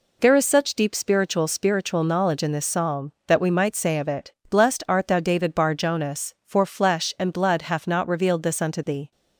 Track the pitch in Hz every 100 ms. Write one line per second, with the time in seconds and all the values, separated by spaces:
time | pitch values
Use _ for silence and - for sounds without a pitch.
0 | _ _ 240 277 - 285 277 - 214 -
1 | - 196 190 175 160 - 196 202 - 175
2 | 160 170 190 - 156 147 - 180 165 143
3 | 143 _ - 165 180 175 208 - 175 156
4 | 147 143 - _ _ 196 240 - - 185
5 | - 180 170 175 170 165 156 156 165 165
6 | 143 147 - _ _ 202 196 - 190 165
7 | - - 185 175 190 185 - 165 - 175
8 | 175 170 185 170 165 - 160 160 156 143
9 | 147 _ _